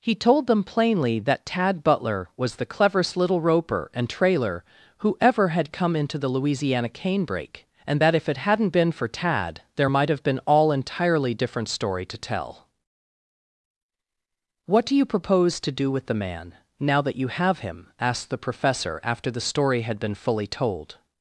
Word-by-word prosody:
He 230 Hz, -2 st, +1 dB
told 250 Hz, +7 st, +4 dB
them 220 Hz, -4 st, +4 dB
plainly 190 Hz, -, +1 dB
that 105 Hz, -, 0 dB
Tad 185 Hz, -2 st, -1 dB
Butler 110 Hz, -, +1 dB
was 125 Hz, -3 st, -3 dB
the -, -, -5 dB
cleverest 195 Hz, -4 st, +2 dB
little 180 Hz, 0 st, +2 dB
roper 165 Hz, 0 st, +1 dB
and 120 Hz, -2 st, -3 dB
trailer 115 Hz, -, +1 dB, 0.3 s
who 210 Hz, -2 st, 0 dB
ever 220 Hz, -5 st, +5 dB
had 160 Hz, -3 st, -1 dB
come 175 Hz, -2 st, -1 dB
into 150 Hz, 0 st, -2 dB
the 140 Hz, -3 st, -2 dB
Louisiana 130 Hz, -2 st, 0 dB
canebrake, 185 Hz, -, -4 dB, 0.2 s
and 145 Hz, +2 st, -1 dB
that 160 Hz, +1 st, +5 dB
if 160 Hz, -, 0 dB
it 145 Hz, -, -1 dB
hadn't 210 Hz, +6 st, +2 dB
been 170 Hz, -1 st, +3 dB
for 120 Hz, -7 st, -4 dB
Tad 105 Hz, -, -2 dB
there 140 Hz, -2 st, +2 dB
might 140 Hz, +3 st, +2 dB
have 145 Hz, -4 st, -1 dB
been 135 Hz, -3 st, 0 dB
all 150 Hz, +1 st, +5 dB
entirely 145 Hz, -1 st, 0 dB
different 115 Hz, -1 st, -4 dB
story 95 Hz, -4 st, -3 dB
to -, -, -11 dB
tell. -, -, -8 dB, 2.0 s
"What 220 Hz, +6 st, +4 dB
do 275 Hz, -, -1 dB
you 275 Hz, -2 st, +5 dB
propose 185 Hz, -5 st, +2 dB
to 150 Hz, -, -3 dB
do 135 Hz, 0 st, -1 dB
with 135 Hz, -1 st, -3 dB
the 110 Hz, -4 st, -3 dB
man, 85 Hz, -2 st, -9 dB, 0.2 s
now 145 Hz, 0 st, +3 dB
that 135 Hz, -3 st, -3 dB
you 130 Hz, -1 st, -2 dB
have 180 Hz, +6 st, 0 dB
him?" 90 Hz, -3 st, -11 dB
asked 120 Hz, 0 st, -2 dB
the -, -, -4 dB
Professor -, -, -2 dB
after 120 Hz, +2 st, -3 dB
the 120 Hz, 0 st, -7 dB
story 135 Hz, -2 st, +1 dB
had 115 Hz, -2 st, -5 dB
been 105 Hz, -1 st, -4 dB
fully 105 Hz, -1 st, -2 dB
told. -, -, -5 dB
145 Hz, 180 wpm, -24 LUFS, 120-180 Hz, 2.0 s, ever